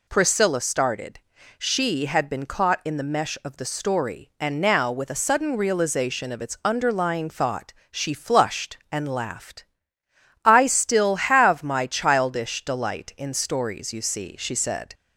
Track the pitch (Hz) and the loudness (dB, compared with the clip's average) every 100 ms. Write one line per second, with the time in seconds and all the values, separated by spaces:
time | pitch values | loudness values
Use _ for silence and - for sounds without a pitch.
0 | _ 208 180 - 208 131 - - 131 107 | _ 0 2 4 2 2 -2 0 0 -2
1 | 98 - _ _ - _ - - 262 143 | -10 -16 _ _ -20 _ -4 0 0 0
2 | 139 160 143 135 139 - 185 160 156 151 | 0 0 0 -6 -6 -2 0 0 -4 -6
3 | 139 151 156 - 143 - - - 202 190 | -4 -4 -4 -8 -12 -10 -10 -6 -2 -2
4 | 123 87 - _ 147 143 196 185 123 123 | -2 -8 -16 _ -4 0 2 2 0 -2
5 | 135 143 - 294 311 240 196 185 165 139 | -6 -6 -2 0 0 -2 -2 0 0 0
6 | 127 - 127 117 117 - 202 240 240 202 | -2 -4 -8 -8 -10 -4 -4 0 0 0
7 | 175 165 160 - 131 98 - _ _ - | -2 -2 -6 -2 -2 -2 -10 _ _ -8
8 | - 139 - 233 110 - - - _ 151 | -6 -6 4 4 4 0 -10 -14 _ -6
9 | 147 127 113 87 - - _ _ _ _ | -4 -4 -6 -10 -16 -20 _ _ _ _
10 | _ _ _ _ 226 226 269 - - 226 | _ _ _ _ 8 8 8 2 2 4
11 | 202 190 - 269 226 160 147 135 127 - | 4 0 4 6 6 4 0 -2 -2 0
12 | 165 139 131 123 117 - - 127 113 92 | 4 4 4 -2 -6 -8 -6 -4 -4 -6
13 | - - 139 131 - 139 120 98 - 113 | -12 -10 -6 -6 -4 -2 -2 -6 -10 -6
14 | - 110 92 - - 123 - 80 60 - | -6 -6 -8 -8 -6 -4 -2 -4 -8 -18
15 | _ | _